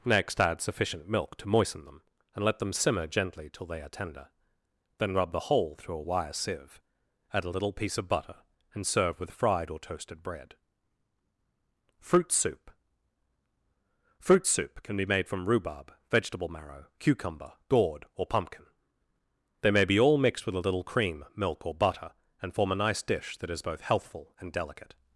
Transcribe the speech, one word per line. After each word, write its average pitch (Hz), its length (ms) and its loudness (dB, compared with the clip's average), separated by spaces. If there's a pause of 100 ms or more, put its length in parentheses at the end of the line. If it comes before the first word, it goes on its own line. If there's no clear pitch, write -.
Next 107 360 2
add 85 220 2
sufficient 92 460 -4
milk 101 300 -2
to - 100 -12
moisten 98 380 2
them, 69 160 -20 (320)
and 101 100 -4
let 107 160 2
them 98 140 -2
simmer 95 320 2
gently 80 460 -4
till - 160 -12
they 82 160 -8
are 73 60 -14
tender; 78 400 -10 (680)
then 98 160 0
rub 90 180 2
the 85 160 -2
whole 90 280 2
through - 220 -8
a 78 100 -8
wire 85 260 -2
sieve, 71 480 -8 (520)
add 95 120 -2
a 87 60 -2
little 98 200 0
piece 101 280 -4
of 95 80 -8
butter, - 300 -2 (360)
and 101 140 -6
serve 90 320 2
with 90 100 -8
fried 90 400 0
or 78 80 -8
toasted - 460 -12
bread. 76 320 -10 (1400)
FRUIT - 320 4
SOUP. - 400 0 (1500)
Fruit 185 280 6
soup - 380 -2
can 101 120 -6
be 98 100 0
made 95 220 2
from 92 180 -4
rhubarb, 87 480 0 (160)
vegetable 95 400 0
marrow, 73 360 -14 (140)
cucumber, 80 540 0 (160)
gourd, 87 460 2
or 95 100 -2
pumpkin. - 400 -2 (960)
They 107 100 4
may 101 140 6
be 98 140 4
all 143 180 8
mixed 131 300 0
with 98 80 -4
a 90 100 -2
little 92 180 0
cream, 85 420 -2 (100)
milk, 92 300 -2
or 80 100 -6
butter, 85 360 0 (300)
and 92 120 -8
form 98 180 2
a 95 40 2
nice 101 280 0
dish - 360 -4
that - 120 -8
is 82 120 -6
both 80 180 -6
healthful - 580 -4
and 90 140 -12
delicate. - 440 -8 (200)